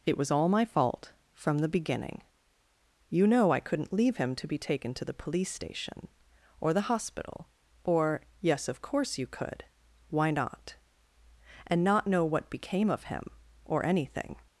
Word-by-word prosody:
It 155 - +2
was 140 +1 0
all 150 +4 +4
my 215 +4 +5
fault 225 - 0 0.2
from 150 -2 0
the 160 +1 +1
beginning. 165 -1 -3 0.9
You 190 +4 +5
know 225 -5 +7
I - - +4
couldn't 170 +1 -4
leave 230 +5 +3
him 130 0 -1
to - - -7
be 150 - -2
taken 135 -5 -3
to - - -6
the - - -6
police 180 +2 -3
station, - - -8 0.5
or 160 +1 +2
the 200 - +3
hospital, 230 -2 -4 0.3
or" 160 -3 +2 0.2
"Yes, 160 -4 +1
of 125 - -5
course 285 -2 -1
you 130 -2 -4
could! - - -9 0.4
Why 155 +1 +2
not?" 145 -2 -4 0.9
"And 170 0 +3
not 200 +2 +4
know 180 -4 +4
what 155 -1 -1
became 205 +2 0
of 170 - -2
him, - - -7 0.4
or - - -1
anything? 170 -4 -1
165 Hz, 170 wpm, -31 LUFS, 150-195 Hz, 0.9 s, know